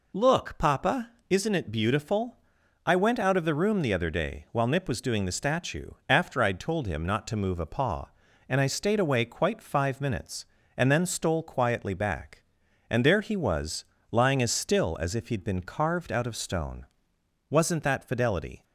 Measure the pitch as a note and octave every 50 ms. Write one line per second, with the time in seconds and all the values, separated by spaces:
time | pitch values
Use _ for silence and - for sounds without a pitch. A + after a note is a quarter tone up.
0 | _ _ - F3+ A#3 C4 B3+ - - - - - - D3+ C#3 - - F#3 A#3+ C4
1 | A3+ - _ _ _ _ - G3 G3+ A3+ G3+ E3+ B2 G#2 G#2 A2+ G#2+ A#2 C3 D3
2 | D3 - G3+ G#3 A#3+ B3 - _ _ _ _ _ _ _ _ _ _ - F3 F#3
3 | F#3+ A3+ B3+ A#3+ G3+ F#3+ F#3+ F#3+ D#3+ E3+ D3+ C#3+ F3+ G#3+ A3 G3 D#3 A#2 F#2+ E2+
4 | F2 E2 D#2 F2 D#2 C#2 - C#2+ - _ - A2+ A#2 A#2+ C#3+ F#3 - - C3 -
5 | - C3 A#2 G#2 G2 F2+ - - - C#3+ D#3 F3 - - - D#2 C#2 - - _
6 | _ - C3 D3+ F3+ - - C3+ A#2 G2 F#2+ F2 - - E3 E3 C3 G2 D#2 D2+
7 | D#2+ F2+ G#2 G#2 - - A2 G#2+ G2 F#2+ F2+ E2+ D#2+ - - - C#3 A#2 E2 C#2
8 | - - _ _ _ _ _ _ _ - B2+ C3+ C3+ C3+ - - - G3+ G#3+ G#3+
9 | F#3 D3 C3+ A#2 A#2 A#2 - - D#3+ F3+ A#3 - - - - D3 C#3 C#3 B2+ -
10 | C3+ C#3 A2+ - - - - - - _ _ _ _ _ _ - B2 C3 C#3+ D#3+
11 | F3+ F3 - - - E3 D#3+ D#3+ D#3 - - - B2 A#2+ A#2+ - - G#2 F#2+ F2
12 | G#2 G#2 E2 C2+ C#2 - - - _ _ _ _ _ _ _ _ _ _ A#2 A#2
13 | A#2+ C#3+ F#3 G#3+ G3+ - G#3+ F#3+ D3+ G#2 E2 D2 D2 D#2+ - - - _ _ _
14 | _ _ - A2+ B2 C3+ C#3 C3+ B2 A2 - - - - G3+ G3+ D3 F2 D#2+ -
15 | E2 F2 G2 A#2 - - A#2+ G#2 - G#2+ F#2+ F#2 F2 - - - D3+ D#3+ E3+ F3+
16 | E3 - G2 A#2 A#2+ A#2+ A2 - - - G2+ F2 D2+ C2+ B1 B1 C2 _ _ _
17 | _ _ _ _ _ _ _ _ _ _ C3 D#3 E3 - F3 D3+ - C#3+ C3+ A2
18 | - - C3 A#2 B2 A#2 G2 D#2+ D2 - - - _ _